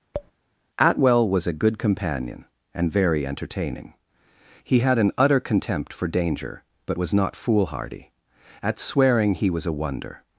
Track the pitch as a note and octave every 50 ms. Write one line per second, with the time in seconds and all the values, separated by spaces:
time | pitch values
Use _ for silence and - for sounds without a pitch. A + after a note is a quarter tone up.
0 | _ _ _ - _ _ _ _ _ _ _ _ _ _ _ - C3+ E3 - D#3
1 | C3+ B2+ A#2+ A#2+ A#2 G2 F#2+ F2+ - F2+ D#2+ D2+ G#2 A2 A2 - - G#2+ G2 -
2 | G2+ E2 D2 C2 B1 A#1+ G#1 - - _ _ _ _ _ _ - F2 E2 D#2 G2+
3 | F#2+ F2 D#2+ D#2 C#2 C#2 C#2 - E2+ D#2 - G2 F2 D2 B1+ - - - _ _
4 | _ _ _ _ _ _ _ _ _ - - - _ - C3+ A#2+ A#2 C3+ B2+ A#2
5 | G#2+ G2 - - C3+ C#3+ C#3+ C3 - - A2+ F#2+ - - G2+ D2+ C#2+ - - -
6 | F#2 E2+ F2 F#2 E2+ E2+ E2 D2 C#2+ A1+ - - _ _ _ _ _ - F2+ F2+
7 | F2+ E2 G2 G2+ G2 - - - - - A2 G#2 F#2+ - C#2+ A#1 A1+ A1+ - -
8 | - _ _ _ _ _ _ _ _ - - - - G2+ - - - - - C#3
9 | C3 C3 B2 A2+ G#2+ G#2 F#2+ - G#2+ F#2+ E2+ E2 D#2 F2 D#2+ D2 D#2 C#2+ C2+ A#1
10 | - - G1+ - _ _ _